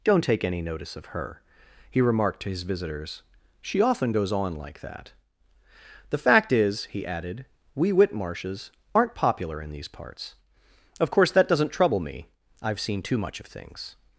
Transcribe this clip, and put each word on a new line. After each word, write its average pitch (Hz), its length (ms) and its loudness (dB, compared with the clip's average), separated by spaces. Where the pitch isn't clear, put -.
"Don't 202 200 4
take 117 200 2
any 90 180 -2
notice 82 340 -6
of - 120 -14
her," - 340 -10
he 131 120 2
remarked 110 400 2
to - 80 -6
his 90 140 -6
visitors, 85 600 -6
"she - 200 -2
often 220 300 0
goes 104 220 0
on 98 220 -2
like 73 260 -12
that. - 320 -14
The 147 80 -2
fact - 340 4
is," 104 340 2
he - 220 -8
added, 90 400 -8
"we 175 160 2
Whitmarshes 101 800 0
aren't 233 220 2
popular 82 460 0
in 76 80 -10
these 73 180 -10
parts. - 480 -16
Of 160 100 0
course 190 220 4
that 185 160 4
doesn't 151 220 2
trouble 139 300 0
me; 69 280 -10
I've 107 180 -4
seen 101 220 -4
too 127 160 -2
much 95 220 -6
of - 80 -14
things. - 500 -16